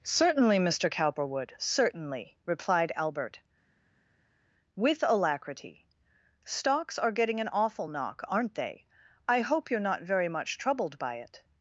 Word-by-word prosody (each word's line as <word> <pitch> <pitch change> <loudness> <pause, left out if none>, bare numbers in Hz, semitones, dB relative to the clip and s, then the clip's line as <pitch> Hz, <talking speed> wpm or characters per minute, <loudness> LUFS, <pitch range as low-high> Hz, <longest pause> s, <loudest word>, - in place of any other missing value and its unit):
"Certainly, 275 - +5
Mister 180 -1 +3
Cowperwood, 145 -5 -1
certainly," 140 -9 0
replied 170 0 +1
Albert, 155 -2 -4 1.4
with 290 +9 +2
alacrity. 150 - -1 0.6
"Stocks 285 +4 0
are 230 -1 +2
getting 225 0 +1
an 220 - -2
awful 215 -1 0
knock, 145 -4 -6
aren't 215 +3 -1
they? - - -6 0.5
I 245 0 +5
hope 300 +6 0
you're 235 -4 +1
not 195 -2 -1
very 185 +1 +1
much 160 -2 -4
troubled 240 - -1
by 125 -3 -5
it?" 120 - -16
190 Hz, 130 wpm, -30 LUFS, 155-230 Hz, 1.4 s, Certainly